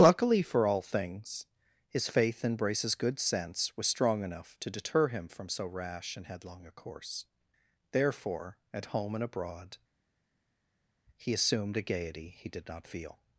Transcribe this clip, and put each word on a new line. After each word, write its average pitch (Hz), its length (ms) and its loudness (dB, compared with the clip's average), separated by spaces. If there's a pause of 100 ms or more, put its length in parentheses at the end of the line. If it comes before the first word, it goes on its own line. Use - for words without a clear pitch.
Luckily 202 400 8
for 120 240 4
all 101 160 4
things, 95 640 -4 (420)
his - 220 0
faith 117 340 2
in 117 120 0
Brace's 110 400 0
good 131 240 -2
sense - 580 0
was 101 80 -2
strong 110 380 4
enough 85 380 -8
to 113 100 -6
deter 135 380 2
him 98 180 -6
from - 200 -12
so 95 200 -2
rash 90 500 -6
and 92 80 -12
headlong 90 400 -12
a 80 60 -18
course; - 560 -10 (640)
therefore, 98 680 0 (160)
at 104 240 -4
home 104 160 -2
and 110 100 -2
abroad, 90 540 -8 (1400)
he - 160 -4
assumed 104 440 0
a 110 60 0
gaiety 82 480 -6
he - 200 -12
did - 160 -10
not 82 220 -14
feel. 80 340 -12 (180)